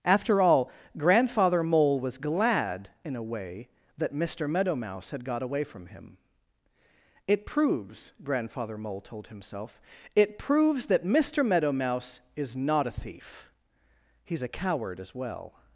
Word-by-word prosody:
After 195 +2 +4
all, 135 -8 +5 0.3
Grandfather 185 0 +4
Mole 155 -4 +4
was 130 -1 -5
glad, 150 - 0 0.2
in 140 -5 -5
a 115 - -6
way, 110 -1 -8 0.3
that 155 - -2
Mister 160 0 -3
Meadow 180 +3 +1
Mouse 95 -7 -8
had 135 -4 -8
got 125 -1 -4
away 140 +3 -2
from 105 -12 -15
him. - - -18 1.1
"It 205 +1 +2
proves" 115 - -1
Grandfather 120 -5 -4
Mole 105 -2 -7
told 105 -1 -13
himself 105 0 -12 0.4
"it 210 0 +4
proves 300 -2 +3
that 185 -3 +3
Mister 295 - +3
Meadow 175 - +3
Mouse 125 -2 -3 0.2
is 140 -5 -5
not 145 +1 +1
a - - -5
thief: - - -14 0.7
he's 165 -4 -5
a 125 - -3
coward 125 - -4
as 95 0 -12
well." 125 -2 -8
140 Hz, 150 wpm, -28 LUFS, 115-185 Hz, 1.1 s, all